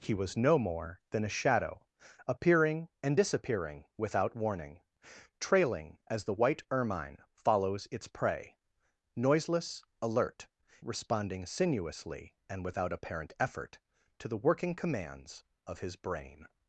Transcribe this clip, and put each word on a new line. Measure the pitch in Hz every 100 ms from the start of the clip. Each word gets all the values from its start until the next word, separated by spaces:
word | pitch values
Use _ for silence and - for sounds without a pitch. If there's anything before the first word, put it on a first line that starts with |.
He | -
was | 98 95
no | 113 127 160
more | 101 82 82 87 _
than | 113
a | 107 -
shadow, | - 113 80 - _ _ - -
appearing | - 131 175 170 156 156 165 _
and | 139
disappearing | 147 202 131 - 107 80 73 - -
without | 107 101 98 113
warning, | 107 95 73 73 _ _ - - - _
trailing | - 190 151 90 78 - _
as | 113
the | 107
white | 101 120 156 -
ermine | 131 117 90 71 71 _
follows | _ - 107 95 101 -
its | 113 -
prey, | - 87 76 - _ _ _ _ _ _ -
noiseless, | 131 156 156 170 - - _ _
alert, | 117 117 98 - - _ _ _
responding | - 110 - 110 101 92 90
sinuously | - 180 123 80 - - 71 - _ -
and | 95
without | 90 95 90
apparent | 85 - 82 78 -
effort | 127 - 62 - _ _ _ _
to | 113
the | 110
working | 131 170 175
commands | 175 180 120 78 69 65 - _ _ -
of | 90
his | 95 87
brain. | 95 82 67 73 82 _